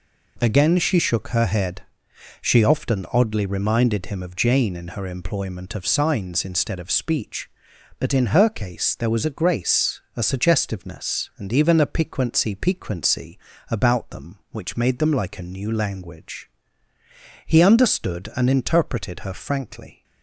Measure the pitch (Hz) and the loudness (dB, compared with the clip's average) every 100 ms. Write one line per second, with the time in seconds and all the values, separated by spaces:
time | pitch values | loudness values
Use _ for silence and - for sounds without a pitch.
0 | _ _ _ - 117 143 156 175 - 175 | _ _ _ -2 2 4 4 2 2 2
1 | - 113 - 117 110 107 92 95 - _ | 2 -2 0 0 2 0 -2 -6 -18 _
2 | _ _ - - - 120 110 151 - 101 | _ _ -20 -8 2 4 6 2 0 -2
3 | 87 120 117 107 98 98 104 113 123 104 | 0 0 2 0 -2 0 2 4 2 2
4 | - 98 90 90 120 135 110 87 85 - | -2 -6 -6 -2 2 2 2 -2 -8 -6
5 | 95 90 - 101 95 90 92 104 - - | -6 -4 -4 -4 -4 -6 -8 -6 -2 0
6 | 151 131 92 85 95 90 - 90 85 - | 2 0 -2 -6 -4 -4 -4 -6 -4 -4
7 | - - - - - _ _ _ _ - | -2 -2 -2 -12 -12 _ _ _ _ -6
8 | 127 131 120 143 220 - 95 87 - - | 0 2 4 6 4 2 -6 -4 -6 -2
9 | 113 113 113 - 170 127 - - - - | -2 0 -2 0 0 0 -2 -2 -2 -6
10 | _ - 113 135 - 170 - 107 92 82 | _ -6 -4 0 2 2 0 -6 -6 -10
11 | - - - - 98 127 151 165 147 - | -8 -6 -8 -10 -2 2 4 4 4 0
12 | 139 - 123 - 110 101 - 190 - 92 | -2 -2 -2 0 -4 0 0 0 -4 -2
13 | - - 80 87 - - - 110 120 123 | -2 -4 -6 -16 -20 -20 -6 0 2 2
14 | - - 73 104 _ 110 92 - 123 127 | -2 -12 -12 -16 _ -8 -6 -2 -2 2
15 | 156 143 95 - 90 92 104 110 104 98 | 2 2 -2 -6 -8 -6 -4 -2 -2 -4
16 | 87 82 - - - _ _ _ _ _ | -10 -14 -14 -14 -16 _ _ _ _ _
17 | _ - - - - 160 180 220 254 - | _ -20 -20 -20 4 6 8 6 4 0
18 | 95 87 - - 123 135 - 170 - 113 | -4 -6 -8 -2 2 2 2 0 0 -4
19 | - 87 98 92 - 139 127 - 113 _ | -6 -8 -8 -10 -6 -6 -6 -14 -18 _
20 | _ _ | _ _